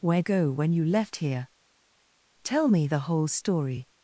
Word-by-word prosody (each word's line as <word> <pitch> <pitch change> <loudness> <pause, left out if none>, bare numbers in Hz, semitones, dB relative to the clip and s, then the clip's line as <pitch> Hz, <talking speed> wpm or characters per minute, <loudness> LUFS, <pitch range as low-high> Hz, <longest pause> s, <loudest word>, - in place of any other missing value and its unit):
Where 175 -1 +2
go 175 -5 +1
when 150 +5 0
you 165 -1 +1
left 205 +6 0
here? 130 -5 -4 0.9
Tell 300 +3 +1
me 175 - +4
the 145 0 -2
whole 160 -2 +1
story.' 140 - -2
160 Hz, 165 wpm, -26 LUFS, 145-180 Hz, 0.9 s, me